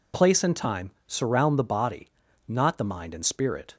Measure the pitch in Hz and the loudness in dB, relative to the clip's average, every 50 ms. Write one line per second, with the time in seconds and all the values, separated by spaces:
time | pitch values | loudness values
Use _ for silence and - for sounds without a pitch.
0 | _ _ - - 185 185 190 - - 175 165 - - 117 104 90 90 92 _ _ | _ _ 2 4 4 6 6 4 2 0 0 0 -2 -4 -2 -4 -6 -10 _ _
1 | _ _ - - 131 113 120 123 143 151 147 135 123 107 110 104 117 123 90 - | _ _ -6 -4 0 2 4 4 4 4 2 2 0 0 0 0 0 -2 -4 -8
2 | - _ _ _ _ _ _ _ _ - 113 123 135 160 - - 113 101 92 87 | -14 _ _ _ _ _ _ _ _ -6 -2 0 0 0 0 -2 -6 -6 -4 -8
3 | 82 82 80 80 82 - - - 131 131 90 69 - - - | -10 -10 -8 -4 -4 -4 -2 -2 -2 -2 -2 -6 -10 -14 -20